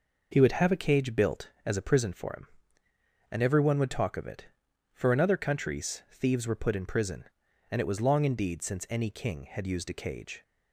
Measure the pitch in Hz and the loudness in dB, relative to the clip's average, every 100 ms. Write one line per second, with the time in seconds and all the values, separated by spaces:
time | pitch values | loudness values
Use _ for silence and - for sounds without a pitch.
0 | _ _ _ 139 127 - 180 185 - 143 | _ _ _ 6 6 6 2 2 2 2
1 | 127 113 98 - - _ - 98 - 143 | 2 2 2 0 -12 _ -4 -4 2 2
2 | 110 85 - - - - _ _ _ _ | 2 -6 -10 -10 -16 -20 _ _ _ _
3 | _ _ _ 110 123 151 147 143 131 - | _ _ _ 0 4 4 4 2 0 0
4 | 107 - 57 - - _ _ _ _ _ | -2 -4 -10 -14 -20 _ _ _ _ _
5 | 127 123 185 190 - 143 - 73 - - | 2 4 2 0 0 -4 -4 -6 -6 -10
6 | _ - 131 127 117 110 - 98 92 117 | _ -2 0 0 -2 -2 -2 -2 -2 -2
7 | 101 65 - _ _ _ _ 113 95 101 | -2 -6 -14 _ _ _ _ -4 -2 0
8 | 123 147 147 117 95 85 - 95 - 117 | 2 2 2 0 -2 -4 -6 -8 -6 -4
9 | 110 - 120 76 67 - 92 90 - - | -4 -4 -6 -6 -10 -8 -4 -4 -4 -8
10 | - 64 - - _ _ _ | -8 -8 -12 -16 _ _ _